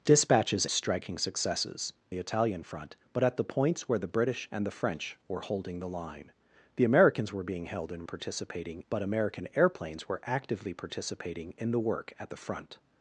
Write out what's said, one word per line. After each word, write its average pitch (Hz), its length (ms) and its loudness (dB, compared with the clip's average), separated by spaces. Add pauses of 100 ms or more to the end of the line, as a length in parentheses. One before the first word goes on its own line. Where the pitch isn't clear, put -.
Dispatches 117 680 6
striking 90 480 -2
successes, - 760 -4 (160)
the 90 100 -6
Italian 107 420 0
front 76 360 -12 (160)
but 123 100 2
at - 120 4
the - 140 0
points - 400 0
where 117 80 4
the 95 100 -2
British 117 440 0
and 104 120 -2
the 101 140 -4
French 90 400 -4 (100)
were 90 140 -4
holding 92 380 -6
the 90 100 -6
line. 78 420 -8 (440)
The 127 80 4
Americans 123 500 6
were 98 100 -4
being 87 220 -4
held 82 260 -6
in 85 140 -8
participating, 85 880 -8
but 107 100 0
American 101 540 0
airplanes 95 520 2
were 92 180 -4
actively 104 500 -4
participating 87 840 -8
in 113 140 -2
the 120 80 2
work 110 400 -2
at 104 100 -10
the - 80 -10
front. 76 400 -8 (240)